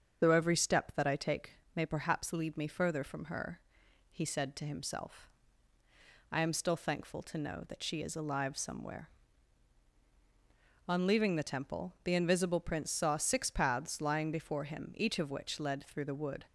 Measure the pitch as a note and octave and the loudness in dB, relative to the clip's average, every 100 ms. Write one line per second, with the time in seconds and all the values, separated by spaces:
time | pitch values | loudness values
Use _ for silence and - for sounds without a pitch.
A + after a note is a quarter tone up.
0 | _ _ E3 E3 E3 E3+ - F3 - - | _ _ 8 8 6 2 4 4 2 0
1 | C#3+ C#3+ - D3 - - _ - D#3+ D3+ | 0 2 0 -2 -4 -20 _ -2 0 0
2 | F3 D#3 - E3+ D#3+ D#3 D3+ - F3+ D#3 | 2 0 0 -2 -2 -2 -4 2 2 2
3 | - D#3 D#3+ - - E3+ _ _ - _ | -4 -8 -6 -6 -6 -8 _ _ -20 _
4 | _ - D#3+ - C3+ - D3 D3 C#3 - | _ -4 -2 -2 -4 -4 -6 -6 -6 -6
5 | - - - _ _ _ _ _ _ - | -8 -14 -20 _ _ _ _ _ _ -20
6 | - - _ D#3+ E3 D#3+ - E3 - D3 | -20 -20 _ 2 2 2 0 0 0 -4
7 | - - - E3 D3 - - - - D#3+ | -4 -10 -6 -4 -4 -6 -8 -8 -6 -4
8 | D3+ D#3+ D3+ C#3 C3+ D#3 - - G2+ - | -4 -4 -2 -2 -2 -4 -6 -6 -8 -10
9 | - - _ _ _ _ _ _ _ _ | -14 -20 _ _ _ _ _ _ _ _
10 | _ _ _ _ _ _ _ _ - F3+ | _ _ _ _ _ _ _ _ -2 2
11 | F#3 A3 G#3+ D#3+ C#3+ C3+ C#3+ - F3+ - | 4 4 4 2 0 -4 -4 -4 -6 -6
12 | - F3 E3+ F3+ F#3 E3+ - D#3+ - - | 0 2 4 4 4 0 0 -4 -2 0
13 | D#3+ D3+ - C4 - - D3 B2 D#3+ - | 0 0 2 0 0 2 2 2 -2 -4
14 | D3+ D3+ D#3 D#3 - D3 C#3+ D#3+ - - | 0 0 0 -4 -4 -6 -4 -8 -10 -2
15 | A3 - C#3+ C#3 - - D3 C#3 - - | 0 0 -2 -4 -6 -4 -2 -4 -6 -6
16 | C#3+ C#3+ D3 C3+ - | -4 -2 -4 -6 -10